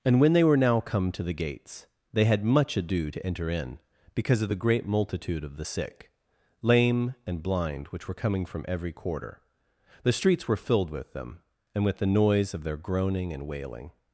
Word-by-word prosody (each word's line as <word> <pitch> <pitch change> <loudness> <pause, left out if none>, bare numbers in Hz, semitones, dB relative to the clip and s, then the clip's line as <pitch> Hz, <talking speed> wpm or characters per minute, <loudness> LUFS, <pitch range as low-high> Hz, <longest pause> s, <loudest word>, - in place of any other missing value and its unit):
And 125 -1 +5
when 150 +4 +7
they 170 0 +7
were 155 -3 +7
now 120 -4 +5
come 95 -5 -1
to 90 - -6
the 90 +1 -3
gates, 75 -5 -8 0.3
they 110 - +4
had 105 -2 +3
much 140 +6 +3
ado 85 -5 -2
to 75 - -8
enter 85 -2 -3
in, 75 -8 -5 0.4
because 125 -4 +2
of 110 - -1
the 105 - 0
great 115 +3 +1
multitude 95 -6 -2
of 70 -1 -11
the 75 - -8
sick, - - -7 0.5
lame 120 +1 +4
and 85 -3 -6
blind 80 -7 -3
which - - -11
were 95 - -6
coming 95 -2 -2
from 80 -3 -9
every 90 -1 -4
quarter. - - -8 0.6
The 125 - +4
streets 180 0 +2
were 110 - +3
filled 100 -10 0
with 75 - -9
them, - - -11 0.3
and 105 0 0
with 95 -1 0
the - - 0
noise 100 0 +3
of 80 - -8
their 75 -1 -4
groaning 95 +1 -2
and 70 -2 -9
wailing. 70 -5 -9
95 Hz, 205 wpm, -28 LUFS, 80-115 Hz, 0.6 s, when